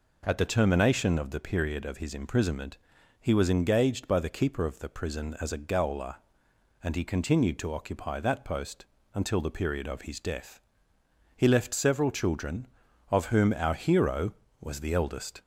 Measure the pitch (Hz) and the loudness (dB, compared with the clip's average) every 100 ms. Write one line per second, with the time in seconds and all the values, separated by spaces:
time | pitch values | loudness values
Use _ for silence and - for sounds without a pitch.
0 | _ _ 101 92 87 117 104 87 110 131 | _ _ -4 0 2 4 6 6 4 4
1 | 101 82 69 71 - 92 78 73 73 69 | 2 0 -2 -8 -4 -2 -2 -4 -8 -10
2 | 78 71 71 120 92 69 69 - _ _ | -10 -10 0 2 2 0 -8 -14 _ _
3 | _ _ - 107 90 92 87 107 131 117 | _ _ 2 4 6 4 4 4 2 0
4 | - 92 80 - 139 - 80 - 78 - | 0 0 0 -2 -2 0 -4 -4 -12 -8
5 | 82 76 76 78 78 78 73 92 78 71 | -6 -6 -8 -6 -8 -8 -2 -2 0 -4
6 | 65 - _ _ _ _ _ _ 87 85 | -10 -14 _ _ _ _ _ _ -4 -4
7 | - 92 - 160 104 71 82 76 - 82 | -2 -2 2 4 2 0 -6 -8 -10 -10
8 | - 69 110 - - 71 69 - - _ | -6 -4 -2 -4 -6 -8 -8 -14 -20 _
9 | _ 101 95 98 78 - 85 71 69 67 | _ -6 -2 -2 -2 -4 -4 -4 -6 -8
10 | - 71 - 67 - - _ _ _ _ | -10 -8 -6 -8 -10 -20 _ _ _ _
11 | _ _ _ _ 139 123 - - 139 139 | _ _ _ _ 4 4 2 0 0 2
12 | 143 - 98 76 71 90 131 _ _ _ | -2 0 0 0 -4 -8 -10 _ _ _
13 | _ 98 - 110 104 76 82 82 - 180 | _ 0 4 4 4 2 -2 -2 2 4
14 | 87 67 95 - _ _ 76 71 78 87 | 2 0 -4 -6 _ _ -10 -6 0 0
15 | 76 69 - - | 0 -4 -10 -14